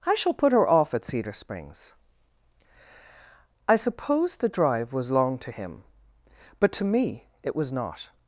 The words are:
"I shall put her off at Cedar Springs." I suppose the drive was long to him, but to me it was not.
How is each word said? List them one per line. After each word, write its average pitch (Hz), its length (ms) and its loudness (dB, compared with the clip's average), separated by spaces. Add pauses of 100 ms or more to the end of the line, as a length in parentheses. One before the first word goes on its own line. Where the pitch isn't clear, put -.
"I 381 100 4
shall 359 180 0
put 285 180 4
her 233 160 6
off 160 260 4
at 117 120 -4
Cedar 107 280 -4
Springs." - 600 -12 (1700)
I 220 80 8
suppose 294 640 0
the 226 120 -2
drive 123 440 0
was 127 180 -4
long 131 280 2
to - 120 -12
him, 90 340 -12 (760)
but 202 140 2
to - 120 -2
me 202 420 -2 (160)
it - 120 -4
was 139 160 -4
not. 120 380 -8 (180)